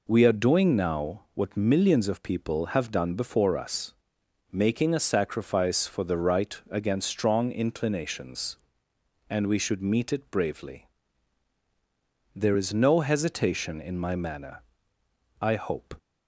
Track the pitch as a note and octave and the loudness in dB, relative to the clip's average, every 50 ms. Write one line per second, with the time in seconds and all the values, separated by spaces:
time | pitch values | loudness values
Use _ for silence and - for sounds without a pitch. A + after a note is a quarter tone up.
0 | _ - A2+ A#2 A#2 A#2 A2 G#2 A2 B2 D3+ F#3 G3 F3+ C#3 G2+ F#2 E2+ D#2 D2+ | _ 4 6 6 6 6 6 4 4 4 4 6 4 4 4 2 2 0 -2 -2
1 | D2 D2+ F#2 A2 _ _ _ - G2+ - - G#2 G2+ A2+ C3+ E3+ G3+ G3 E3 B2 | -4 -6 -8 -12 _ _ _ -4 -4 -2 0 0 2 4 4 4 4 4 4 2
2 | G2 G2 F#2+ - - - F#2 E2+ _ - D#2 D#2 E2+ - - C3+ B2 A2+ G#2+ F#2 | 2 -2 -4 -6 -4 -4 -4 -4 _ -2 -2 -2 -2 0 -2 -2 -2 0 -2 -2
3 | E2+ F2 F2 G2 A#2+ - - A2+ G#2 F#2+ E2+ C#2 - - - - - - _ _ | -2 -2 -2 -4 -6 -2 0 2 2 2 0 -2 -4 -8 -8 -10 -10 -12 _ _
4 | _ _ _ _ _ _ _ _ _ _ - F#2 G#2 A2+ A2+ - D#3 D#3+ E3 D#3 | _ _ _ _ _ _ _ _ _ _ -2 2 2 2 2 2 0 0 2 0
5 | - - - G#2 G2+ - - A2+ G2+ - - F#2+ F2+ F#2 F2 - - - - - | 0 2 2 2 2 0 -4 -8 -6 0 0 2 2 2 0 -2 -4 -4 -4 -6
6 | F#2 E2+ F2+ E2+ E2+ F2+ F2+ F#2 G#2 - - - _ - - G#2 G#2 G#2 G2 G2 | -2 -2 0 0 2 2 2 2 0 -4 -8 -18 _ -8 -6 -4 -2 -2 -2 -2
7 | - - - - - A2 G#2+ A2+ A#2+ B2 - - A2+ A2+ - - - A2 G#2 F2 | -4 -6 -6 -2 0 2 2 2 0 -2 -2 -2 -4 -4 -4 -4 -4 -2 -2 -4
8 | D#2 - - - - - - - - - - _ _ _ _ _ _ _ _ _ | -4 -8 -10 -10 -12 -14 -10 -10 -10 -10 -10 _ _ _ _ _ _ _ _ _
9 | _ _ _ _ _ _ G#2 G#2 G#2 G2+ G#2+ G2+ - - A2+ F#2+ G2 G2 G#2+ A#2 | _ _ _ _ _ _ -2 -2 0 2 0 0 0 -2 -4 -2 0 0 0 0
10 | A#2+ - D3 C3+ - _ - G2 E2+ D#2 D2 - - C#2 C2+ - _ _ _ _ | 0 -2 -4 -6 -6 _ -2 0 0 0 -4 -8 -14 -16 -16 -16 _ _ _ _
11 | _ _ _ _ _ _ _ _ _ _ _ _ _ _ _ _ _ _ _ _ | _ _ _ _ _ _ _ _ _ _ _ _ _ _ _ _ _ _ _ _
12 | _ _ _ _ _ _ _ G2 G2+ G#2 G2+ G2+ G2 F#2+ G2+ G#2+ A#2+ C#3 D#3+ E3+ | _ _ _ _ _ _ _ 0 2 2 2 2 0 0 0 4 4 6 4 4
13 | D3 C3+ D3+ C#3+ D#3 E3+ - - A#2+ F#2+ E2+ - - - E2 D#2 - F2 F#2 F2+ | 2 0 0 0 0 -4 -2 0 0 0 0 -2 -6 -8 -8 -10 -8 -6 -6 -4
14 | F2 F2 F2+ F2+ E2+ E2 D2+ C#2+ C#2 C2+ - - _ _ _ _ _ _ _ _ | -2 -2 -2 -2 -4 -6 -6 -10 -12 -14 -16 -18 _ _ _ _ _ _ _ _
15 | _ _ _ _ _ _ _ _ G#2 A2 A2 G#2 - - D#2 A#1+ _ _ - - | _ _ _ _ _ _ _ _ -2 -2 0 -2 -2 -6 -6 -8 _ _ -18 -18
16 | _ _ _ _ _ | _ _ _ _ _